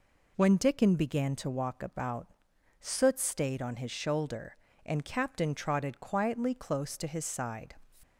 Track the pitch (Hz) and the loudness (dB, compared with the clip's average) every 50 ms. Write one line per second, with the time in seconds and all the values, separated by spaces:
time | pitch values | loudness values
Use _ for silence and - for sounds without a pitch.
0 | _ _ _ _ _ _ _ - 190 196 196 180 - 269 285 - 233 202 185 156 | _ _ _ _ _ _ _ 4 6 6 6 6 6 2 4 6 6 6 6 4
1 | 160 131 - 147 135 135 139 - - 147 127 131 131 127 - _ 131 123 _ - | 2 0 2 0 0 0 -2 -2 -4 -4 -4 -2 -4 -4 -6 _ -10 -10 _ -6
2 | 127 127 120 117 - _ _ _ _ _ _ _ _ _ _ _ - - - - | -4 -4 -4 -6 -8 _ _ _ _ _ _ _ _ _ _ _ -10 -8 0 4
3 | 262 262 262 - - - - - 147 135 131 123 127 123 120 123 131 117 - - | 4 4 4 2 -4 -4 0 0 0 0 0 -2 -4 -4 -4 -6 -6 -6 -6 -4
4 | - 151 151 156 151 147 120 110 - - - _ _ _ _ _ _ - 156 147 | -2 0 0 0 0 -2 -6 -8 -8 -12 -16 _ _ _ _ _ _ -2 -2 -2
5 | 143 - - 254 262 277 - - 165 151 143 - - - 147 147 143 139 135 _ | -2 -2 -2 -2 -2 -2 0 -2 0 0 -2 -2 -2 0 0 0 0 -4 -8 _
6 | - - - 196 208 226 233 240 240 254 254 - - - 151 139 147 - - - | -8 -4 -2 0 0 0 -2 -2 -2 -2 -2 -4 -2 -2 -2 -2 -2 -6 -6 -8
7 | - 151 156 165 151 - - - 127 117 113 110 - - - - - - - - | -8 -6 -6 -6 -6 -6 -4 -4 -4 -4 -4 -8 -10 -14 -18 -20 -20 -20 -20 -20
8 | - _ _ | -20 _ _